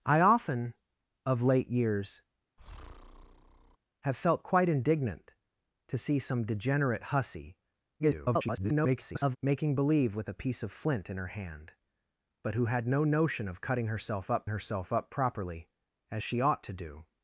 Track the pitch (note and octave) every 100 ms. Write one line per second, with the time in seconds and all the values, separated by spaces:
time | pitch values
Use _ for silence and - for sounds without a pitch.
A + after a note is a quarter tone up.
0 | - D#3 F#3 A#3 - B2 A#2+ - _ _
1 | _ _ C3 B2 B2 C3 - B2 A#2 G2+
2 | G2 - _ _ _ _ - - B1 A#1
3 | B1+ C2 C2 - - _ _ _ _ _
4 | C#3 B2+ F3 D#3+ - F3+ F3+ D3 B2 D#3+
5 | B2+ D#2+ - _ _ _ _ _ - B2+
6 | - C#3+ - B2 G#2+ G#2 B2 C#3+ C3+ A2+
7 | - C#3 A#2+ E2 D2 - _ _ _ _
8 | D3+ D#2 D2 B2 A#2 A2 G2 D3+ D3+ B2+
9 | - - C#3 B2+ C#3 C#3+ D3+ C3+ C#3 D#3
10 | B2 G2+ G#2 G2 C3+ B2 G#2 - D#3 B2
11 | F2 F#2+ F#2 - F#2 D2+ D#2+ _ _ _
12 | _ _ _ _ A2+ A2 A2+ B2+ A#2 C#3
13 | D3+ D3+ D#3+ - G2+ F2+ - B2 A2+ A2
14 | - G2+ F#2 A#2+ - G#2 - G2+ F2+ A#2
15 | - - B2+ A2 F2+ E2 - _ _ _
16 | _ A2 - A#2+ C#3 C#3 - F#2 E2 D2
17 | - _